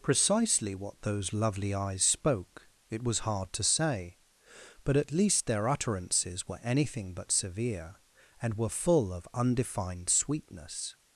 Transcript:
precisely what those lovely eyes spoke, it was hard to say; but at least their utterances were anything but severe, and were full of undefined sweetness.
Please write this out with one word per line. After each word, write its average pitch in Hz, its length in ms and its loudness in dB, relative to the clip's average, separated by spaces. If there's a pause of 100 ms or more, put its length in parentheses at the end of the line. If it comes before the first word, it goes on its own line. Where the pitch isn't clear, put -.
precisely 147 720 4
what 98 260 -10
those 104 320 -2
lovely 101 400 0
eyes 98 300 -2
spoke, - 680 0 (200)
it 110 140 -6
was 120 160 0
hard 98 340 -4
to 107 100 -4
say; 107 540 0 (680)
but 139 140 4
at 147 140 0
least 185 340 4
their 107 240 0
utterances 92 760 -2
were 90 160 -10
anything 120 500 0
but 87 180 -8
severe, 95 680 -2 (440)
and 113 160 -2
were 113 120 0
full 131 440 2
of 87 200 -10
undefined 117 760 0
sweetness. - 840 -2 (200)